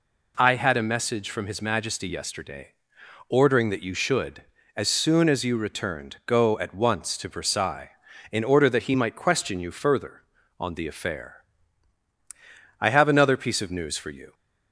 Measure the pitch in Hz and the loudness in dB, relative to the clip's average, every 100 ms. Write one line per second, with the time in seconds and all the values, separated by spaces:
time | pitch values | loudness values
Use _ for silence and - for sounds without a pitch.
0 | _ _ _ - 127 127 135 123 110 117 | _ _ _ 2 2 4 2 2 0 -2
1 | - 110 101 - 98 - 107 110 110 - | -4 -6 -6 -8 -8 -6 -2 -2 -4 -8
2 | 92 80 - - 76 71 - _ _ _ | -6 -8 -10 -12 -14 -16 -18 _ _ _
3 | - - - 123 139 131 113 95 90 92 | -20 -20 -2 4 6 4 2 -2 -4 -4
4 | - 127 73 - _ _ _ - 107 - | 0 0 -2 -10 _ _ _ -4 -2 0
5 | 156 165 165 135 123 117 101 - 101 78 | 2 4 4 2 0 -2 -4 -4 -6 -6
6 | 69 - - 120 113 107 87 92 120 92 | -12 -14 0 4 4 2 -4 0 0 0
7 | - - 92 85 85 107 92 78 69 _ | -4 -8 -8 -6 -4 -2 -2 -4 -14 _
8 | _ - - 107 113 143 139 117 - 131 | _ -20 -6 -4 4 4 6 2 0 0
9 | 113 - - 165 - 92 87 - 147 127 | 0 0 0 0 -2 -6 -6 -4 0 0
10 | - - _ _ _ _ 87 85 78 - | -4 -18 _ _ _ _ -8 -6 -8 -6
11 | 90 71 62 - _ _ _ _ _ _ | -6 -6 -12 -20 _ _ _ _ _ _
12 | _ _ _ - - - _ _ 107 139 | _ _ _ -20 -20 -20 _ _ 2 4
13 | 151 143 139 131 123 110 95 90 78 - | 6 6 6 4 0 -4 -4 -4 -4 -6
14 | 78 67 64 _ _ _ _ | -10 -14 -18 _ _ _ _